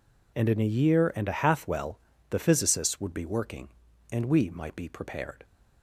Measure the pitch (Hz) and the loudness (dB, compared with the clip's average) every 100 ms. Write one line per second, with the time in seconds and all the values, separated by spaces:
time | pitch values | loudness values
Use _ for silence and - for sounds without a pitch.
0 | _ _ _ 123 113 110 110 113 151 160 | _ _ _ 0 2 2 2 2 4 4
1 | 165 - 101 95 143 156 - 78 73 - | 2 0 -4 2 2 2 -2 -4 -4 -10
2 | _ _ _ 95 - 160 95 95 78 - | _ _ _ 0 4 4 4 2 0 -2
3 | 98 85 80 110 107 67 64 - _ _ | -6 -6 -4 -4 -4 -10 -14 -20 _ _
4 | _ 117 117 156 95 82 78 - 85 - | _ -4 2 2 2 -4 -10 -10 -12 -10
5 | - - 65 - - _ _ _ | -10 -8 -8 -10 -20 _ _ _